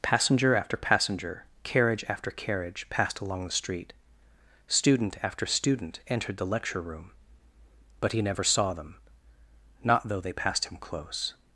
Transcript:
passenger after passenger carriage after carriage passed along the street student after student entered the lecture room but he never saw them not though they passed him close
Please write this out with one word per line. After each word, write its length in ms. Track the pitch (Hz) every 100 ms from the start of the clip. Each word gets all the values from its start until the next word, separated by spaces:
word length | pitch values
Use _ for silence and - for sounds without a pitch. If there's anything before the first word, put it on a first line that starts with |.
passenger 540 | - 117 - 131 131
after 220 | 113 - -
passenger 680 | - 104 - 92 90 - - -
carriage 400 | - 135 117 110 -
after 220 | 104 -
carriage 580 | - - 98 87 92 -
passed 300 | - 98 -
along 260 | 98 92
the 60 | 90
street 420 | - - 90 - - _ _ - _ _ _ _
student 500 | - 143 131 104 -
after 220 | 101 -
student 540 | - - 139 131 82 - -
entered 300 | 120 - 98
the 80 |
lecture 360 | 95 110 - 92
room 300 | 85 80 82 - - - - _ - - - -
but 120 | 110
he 100 | 110
never 220 | 101 98
saw 300 | 95 - 98
them 260 | 85 78 92 - - - - - - - -
not 240 | 120 120 110
though 140 | 101
they 120 | 90
passed 320 | - 95 -
him 120 | - -
close 580 | - 82 76 - - - _